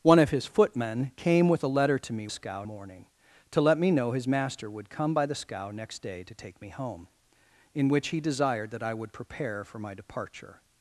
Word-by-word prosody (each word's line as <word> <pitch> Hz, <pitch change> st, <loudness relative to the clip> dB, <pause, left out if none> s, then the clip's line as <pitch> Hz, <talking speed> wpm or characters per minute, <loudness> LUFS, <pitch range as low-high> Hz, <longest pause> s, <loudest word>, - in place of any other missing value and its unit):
One 165 Hz, +1 st, +11 dB
of 155 Hz, -, +6 dB
his 140 Hz, -5 st, -1 dB
footmen 125 Hz, -, +2 dB
came 170 Hz, +2 st, +5 dB
with 165 Hz, -3 st, +3 dB
a -, -, +2 dB
letter 140 Hz, 0 st, +3 dB
to 120 Hz, -, -9 dB
me 110 Hz, -1 st, -6 dB
scow 100 Hz, -2 st, -8 dB
morning, 100 Hz, -3 st, -14 dB, 0.4 s
to 160 Hz, -, +3 dB
let 155 Hz, +1 st, +6 dB
me 180 Hz, +3 st, +4 dB
know 125 Hz, -8 st, +2 dB
his 130 Hz, 0 st, -3 dB
master 135 Hz, -5 st, -1 dB
would 105 Hz, -1 st, -13 dB
come 155 Hz, +1 st, -1 dB
by 150 Hz, -2 st, +3 dB
the 145 Hz, -, -4 dB
scow 100 Hz, -6 st, -8 dB
next 110 Hz, +1 st, -10 dB
day 90 Hz, -1 st, -9 dB
to 105 Hz, -, -18 dB
take 110 Hz, -, -16 dB
me 105 Hz, -, -14 dB
home, 105 Hz, -6 st, -10 dB, 0.7 s
in 140 Hz, -2 st, +2 dB
which 145 Hz, 0 st, +2 dB
he 165 Hz, -, -2 dB
desired 135 Hz, -8 st, -1 dB
that 115 Hz, 0 st, -9 dB
I 110 Hz, 0 st, -2 dB
would 110 Hz, -1 st, -9 dB
prepare 105 Hz, -4 st, -7 dB
for 115 Hz, -, -16 dB
my 105 Hz, -2 st, -9 dB
departure. -, -, -12 dB
125 Hz, 220 wpm, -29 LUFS, 105-145 Hz, 0.7 s, One